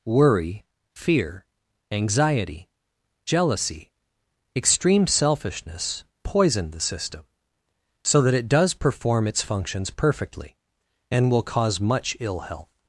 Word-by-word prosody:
Worry, 105 Hz, -, +3 dB, 0.3 s
fear, 90 Hz, +2 st, -1 dB, 0.5 s
anxiety, 105 Hz, -, 0 dB, 0.6 s
jealousy, 110 Hz, -, -1 dB, 0.6 s
extreme 190 Hz, +2 st, +5 dB
selfishness, 105 Hz, -, -1 dB, 0.2 s
poison 125 Hz, -, +1 dB
the 80 Hz, -, -15 dB
system, 80 Hz, -1 st, -4 dB, 0.8 s
so 150 Hz, -, +5 dB
that 130 Hz, 0 st, +3 dB
it 125 Hz, -3 st, 0 dB
does 160 Hz, +6 st, +4 dB
perform 115 Hz, -5 st, 0 dB
its 105 Hz, -, 0 dB
functions 95 Hz, -2 st, -5 dB
perfectly, 150 Hz, -3 st, -3 dB, 0.5 s
and 125 Hz, 0 st, +3 dB
will 120 Hz, -1 st, +3 dB
cause 110 Hz, -4 st, -1 dB
much 125 Hz, +5 st, -1 dB
ill 100 Hz, -8 st, -6 dB
health. -, -, -13 dB
115 Hz, 105 wpm, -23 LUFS, 95-145 Hz, 0.8 s, extreme